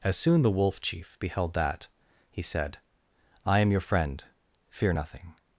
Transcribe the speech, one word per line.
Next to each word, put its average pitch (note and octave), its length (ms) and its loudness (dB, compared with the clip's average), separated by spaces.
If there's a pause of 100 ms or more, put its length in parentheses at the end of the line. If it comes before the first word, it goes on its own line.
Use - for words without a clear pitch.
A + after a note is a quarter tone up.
As G2 140 0
soon E3 240 4
the A#2 100 4
Wolf G2 300 0
Chief - 380 -10
beheld F2 340 -4
that, D#2 340 -4 (440)
he - 100 -8
said: D2 380 -4 (680)
'I G2+ 140 4
am G#2 120 4
your G2 100 2
friend; D#2 420 -2 (460)
fear F#2+ 240 -2
nothing. D#2+ 420 -6 (240)